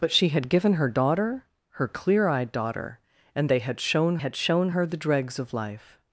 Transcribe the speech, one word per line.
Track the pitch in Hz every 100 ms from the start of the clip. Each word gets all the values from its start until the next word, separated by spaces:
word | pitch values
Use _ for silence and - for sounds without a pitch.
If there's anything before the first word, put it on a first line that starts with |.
But | 165
she | - 175
had | 147 127
given | 180 208
her | 175 135
daughter, | 120 131 170 220 262 _ _ _
her | - 131
clear | - - 208 196
eyed | 135 120
daughter, | 120 113 - - 117 _ _ _
and | 139 147
they | 127
had | 120 123
shown | - 156 165 170
had | 131
shown | - - 170 185
her | 175 175
the | 165
dregs | 151 143 127 123
of | 123
life. | 120 107 104 - _ _